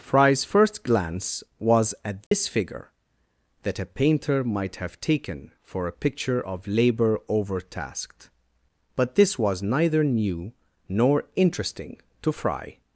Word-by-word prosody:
Fry's 135 0 +5
first 210 +1 +3
glance 95 -6 -1 0.2
was 115 0 +4
at 105 -1 -7
this 200 -1 +1
figure, 105 -8 -4 0.7
that - - -4
a - - -4
painter 140 -1 +1
might 100 -5 -3
have 90 -1 -8
taken 145 - -3
for 90 -2 -5
a 85 - -6
picture 130 0 -2
of 95 +1 -9
labor 115 0 +3
overtasked; 95 -4 -5 0.6
but 125 0 0
this 200 -1 +5
was 100 -5 0
neither 155 +9 +2
new 105 - -1 0.4
nor 125 +9 +3
interesting 185 -2 -1 0.2
to - - +2
Fry. - - -5
115 Hz, 130 wpm, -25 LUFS, 100-140 Hz, 0.7 s, Fry's